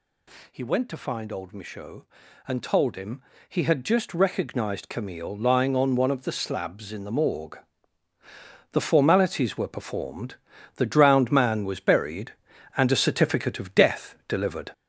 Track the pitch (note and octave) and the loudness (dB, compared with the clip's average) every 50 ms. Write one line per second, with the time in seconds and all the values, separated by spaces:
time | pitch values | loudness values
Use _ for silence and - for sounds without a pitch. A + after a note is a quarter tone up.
0 | _ _ _ _ _ _ - - - _ _ - B2 A2+ D#3+ A3+ B3+ B3 E3+ - | _ _ _ _ _ _ -20 -20 -20 _ _ -10 -4 -2 -2 -2 -2 -4 -8 -8
1 | - D3 B2 A2+ A2 G#2 G#2+ F#2+ F#2 F2 G#2 G2 F2+ - - - D#2 D#2 F2 B2+ | -6 -6 -6 -4 -6 -6 -8 -8 -8 -10 -12 -14 -12 -12 -12 -14 -14 -14 -14 -16
2 | _ _ _ - - - - - _ - B2+ B2 - - - F#3 D3 A#2+ - F#2+ | _ _ _ -20 -20 -20 -20 -18 _ -6 -6 -6 -2 0 2 2 2 0 -2 -6
3 | F#2+ G2+ B2 B2+ _ _ _ - - _ - F3+ D3 C3+ D#3+ C3+ B2+ - A3+ A#3+ | -10 -10 -10 -12 _ _ _ -20 -20 _ -4 -2 0 0 0 0 0 -2 -2 -2
4 | - - - E3 F#3+ F3+ - - D3+ B2 - B2+ A2 G#2 G2+ F#2+ - _ - B2 | -2 -6 0 0 0 0 0 -4 -6 -2 -2 -2 -2 0 -2 -6 -8 _ -8 -6
5 | G#2+ G2 F2 E2 E2 F2 G#2 G#2 A2+ B2 B2+ B2+ C3 C3+ C3 C3 C3 C3+ B2+ B2 | -6 -6 -8 -8 -6 -8 -6 0 2 2 4 4 2 2 0 0 2 2 2 2
6 | B2+ C3 C#3 B2+ - F3 - - - - C#3 F#2+ E2+ E2+ F#2 G#2 A2 F#2+ A2 G#2 | 2 0 0 -2 -4 -8 -6 -6 -6 -6 -6 -6 -6 -8 -10 -12 -12 -10 -10 -10
7 | G2 G2+ A2 C#3+ D#3+ C3 E2+ D2+ D#2 D#2 - - _ _ _ _ _ _ _ _ | -8 -6 -2 -2 0 -2 -2 -4 -8 -12 -14 -18 _ _ _ _ _ _ _ _
8 | _ _ _ _ _ - - - - - - - _ _ - D3 - - - D3+ | _ _ _ _ _ -20 -20 -20 -20 -20 -20 -20 _ _ -4 -2 0 4 4 6
9 | C#3 D3+ F3 G3 F#3+ - - - C3+ G#2 - - G#2 - - - - - - F#2+ | 6 8 6 6 4 2 0 -2 -2 -2 -2 -4 -6 -6 -6 -12 -10 -6 -6 -6
10 | D2 C2 - F2 G#2+ B2+ - _ _ _ - - - - _ - B2+ G#2+ - D3 | -6 -6 -6 -8 -10 -10 -10 _ _ _ -20 -20 -20 -20 _ -2 -2 2 6 6
11 | D3 C#3 C#3 C3+ C3 A2+ D3 C#3 B2+ A#2 A2 G#2+ G2+ F#2+ F#2+ - _ - E3+ A2 | 8 8 8 6 4 4 4 2 4 2 0 -2 -2 -4 -6 -2 _ 2 2 2
12 | C#2+ D2+ D#2+ F#2 A#2+ - - _ _ _ - - - - - - C3 B2 C3+ - | 2 -2 -6 -8 -10 -10 -14 _ _ _ -20 -20 -20 -8 0 0 2 2 2 2
13 | - - B2 - - - - C3 - - G2 - G2+ F#2+ _ - F#3 B2+ - - | 2 0 2 2 2 2 2 -2 -2 -4 -4 -4 -10 0 _ 4 4 4 4 -6
14 | - - - _ _ - G#2+ F#2+ G2 F#2+ D#2+ D#2+ D2+ - - _ _ | -12 -18 -20 _ _ -4 -2 -2 -2 -2 -4 -6 -12 -12 -16 _ _